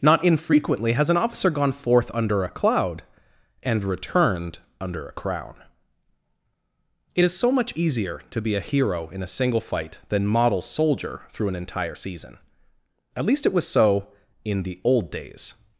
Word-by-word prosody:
Not 155 Hz, +4 st, +6 dB
infrequently 150 Hz, -, +3 dB
has 150 Hz, +6 st, +2 dB
an 175 Hz, -, +5 dB
officer 230 Hz, -2 st, +2 dB
gone 145 Hz, -4 st, +1 dB
forth 125 Hz, -3 st, +2 dB
under 105 Hz, -4 st, 0 dB
a 90 Hz, -, -4 dB
cloud -, -, 0 dB, 0.6 s
and 115 Hz, -5 st, 0 dB
returned 90 Hz, -, 0 dB, 0.2 s
under 90 Hz, -3 st, -7 dB
a -, -, -16 dB
crown. -, -, -7 dB, 1.5 s
It 180 Hz, -, +5 dB
is 180 Hz, 0 st, +4 dB
so 245 Hz, +6 st, +4 dB
much 250 Hz, -9 st, 0 dB
easier 120 Hz, -, -1 dB
to 115 Hz, -, -3 dB
be 110 Hz, -1 st, -1 dB
a 100 Hz, -, 0 dB
hero 95 Hz, -, -1 dB
in 95 Hz, +2 st, -8 dB
a -, -, -5 dB
single 120 Hz, +3 st, +1 dB
fight 80 Hz, -7 st, -6 dB
than 100 Hz, -1 st, 0 dB
model 115 Hz, -3 st, +3 dB
soldier 155 Hz, -, -1 dB
through 105 Hz, -, -3 dB
an 95 Hz, -, -4 dB
entire 90 Hz, 0 st, -5 dB
season 90 Hz, -4 st, -8 dB, 0.8 s
at -, -, -2 dB
least 280 Hz, +6 st, +2 dB
it -, -, +3 dB
was 180 Hz, -3 st, +3 dB
so 100 Hz, -2 st, +3 dB, 0.3 s
in 100 Hz, -3 st, -2 dB
the 90 Hz, -1 st, -8 dB
old 120 Hz, -7 st, +2 dB
days. -, -, -6 dB
115 Hz, 165 wpm, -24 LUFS, 95-150 Hz, 1.5 s, Not